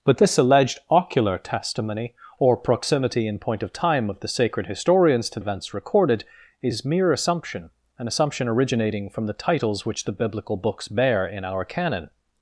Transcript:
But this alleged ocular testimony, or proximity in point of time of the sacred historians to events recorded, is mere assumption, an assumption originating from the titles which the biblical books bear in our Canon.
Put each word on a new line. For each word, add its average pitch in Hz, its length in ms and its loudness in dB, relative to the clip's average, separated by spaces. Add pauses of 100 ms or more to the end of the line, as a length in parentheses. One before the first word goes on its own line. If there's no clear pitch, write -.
But 135 140 4
this - 200 4
alleged 135 420 4 (100)
ocular 123 480 2
testimony, 110 760 -6 (240)
or 123 180 4
proximity 123 720 0
in 104 100 -4
point 110 240 -4
of 104 100 -8
time 139 380 0
of 98 120 -8
the - 60 -10
sacred 113 380 -2
historians 139 640 2
to - 100 -8
events 98 360 -8
recorded, 127 520 2 (360)
is 120 220 -4
mere 170 280 2
assumption, 139 580 -4 (280)
an 120 80 -8
assumption 139 420 -2
originating 113 600 0
from 110 180 -4
the 104 60 -4
titles 117 520 -2
which 110 180 -6
the 117 80 -4
biblical 107 460 -4
books 101 320 -4
bear 107 360 0
in 95 200 -8
our 95 180 -4
Canon. 120 460 -4 (320)